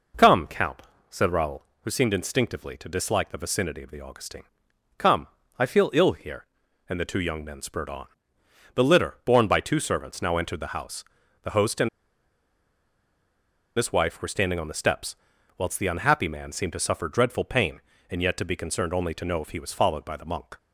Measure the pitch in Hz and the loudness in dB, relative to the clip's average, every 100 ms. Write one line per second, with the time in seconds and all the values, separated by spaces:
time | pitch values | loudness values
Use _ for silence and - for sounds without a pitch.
0 | _ - 226 117 71 - 82 67 - _ | _ 8 8 8 2 -2 -4 -4 -20 _
1 | _ - 95 85 78 69 _ _ 113 - | _ 0 2 2 0 -4 _ _ -8 0
2 | 120 98 - 135 113 - 71 65 85 87 | 2 2 0 0 0 -4 -10 -12 -6 -6
3 | - 104 87 80 - - 87 71 67 73 | 0 -2 -2 -8 -4 -2 -2 -6 -12 -14
4 | 67 - - 65 - _ _ _ _ _ | -14 -14 -14 -16 -18 _ _ _ _ _
5 | 196 104 - _ _ - 123 202 190 139 | 2 2 -2 _ _ -4 0 2 2 4
6 | 175 - 78 69 - _ _ _ _ 90 | 4 2 -10 -12 -16 _ _ _ _ -6
7 | 85 98 85 78 76 71 - 87 73 69 | -2 -2 -2 -4 -10 -12 -10 -8 -8 -10
8 | - _ _ _ _ _ _ - 131 170 | -14 _ _ _ _ _ _ 2 6 6
9 | 78 - - 123 107 85 - 151 - 82 | 4 -4 4 4 6 2 2 -4 0 -4
10 | 67 - 92 85 82 85 78 80 67 - | -4 -6 -2 0 -2 -6 -8 -8 -10 -14
11 | - _ _ _ 95 104 107 - 120 _ | -16 _ _ _ -2 0 0 0 -2 _
12 | _ _ _ _ _ _ _ _ _ _ | _ _ _ _ _ _ _ _ _ _
13 | _ _ _ _ _ _ _ 117 - 92 | _ _ _ _ _ _ _ -4 2 2
14 | 82 - 87 - 92 87 78 - - - | 2 -2 -8 0 0 0 -4 -2 -2 -2
15 | - - _ _ _ - 92 - 95 85 | -8 -14 _ _ _ -6 -6 -2 -2 0
16 | 123 151 85 76 71 - 90 85 - 98 | 2 2 0 -4 -10 -6 -6 -4 -2 -2
17 | 85 117 123 - 92 131 90 - _ _ | -2 2 0 0 -2 0 0 -4 _ _
18 | _ 87 90 - 87 90 82 - 87 90 | _ -2 0 0 -4 -4 -4 -2 -2 0
19 | 87 80 90 85 76 82 71 - 101 78 | -2 -4 -4 -4 -4 -10 -10 0 0 0
20 | 78 76 80 82 - - _ | -8 -12 -8 -8 -10 -20 _